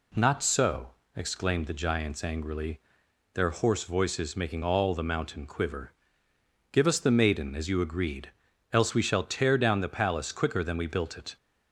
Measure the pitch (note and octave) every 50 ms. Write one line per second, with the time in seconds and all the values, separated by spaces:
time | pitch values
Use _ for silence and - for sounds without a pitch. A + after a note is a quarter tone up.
0 | _ _ - G#2+ A2+ C3 C#3 - - - - - C3 G2 C#2 B1+ B1 - _ _
1 | _ _ _ - F2 - - - F#2+ F#2 F2+ E2+ D#2+ D#2+ E2 D2+ E2 E2 D#2+ D#2+
2 | D#2 D2+ D2 - - E2+ D#2 E2 D2+ D#2 D#2 D2+ D#2 E2 D#2 - _ _ _ _
3 | _ _ _ _ _ _ _ F#2+ F#2 E2+ E2 - - A#2 G#2 - - - F2 F#2
4 | F#2+ F2+ - - E2 D#2+ - F#2+ F2+ D#2 E2+ D#2+ D#2+ F2 F2+ G2 G2 F#2+ F2+ E2
5 | E2 E2 E2 D#2+ D#2 - - D#2+ D2 D2 - - F#2 D2 D2 C#2 - - _ _
6 | _ _ _ _ _ _ _ _ _ _ _ _ _ _ - C3+ C#3+ E3+ D#3+ -
7 | - C#3 A#2+ A#2 A2+ G#2 F#2 D#2 D2+ C#2 C2+ D#2 D#2+ E2+ F#2+ F2+ F2 D#2+ E2 F2+
8 | F#2 D#2 C#2 C2+ - - _ _ _ _ _ _ _ _ - A2+ A2+ - - A#2+
9 | G#2+ - - F#2+ - - - - C3+ C3 C3+ B2+ A#2+ A2+ G#2 G2 F#2 F2 - -
10 | G#2+ F#2+ E2+ D#2 - - - - - D3 - F#2+ E2+ F2 E2+ E2+ E2+ E2+ - F#2
11 | E2+ - - - - - - _ _ _ _ _ _ _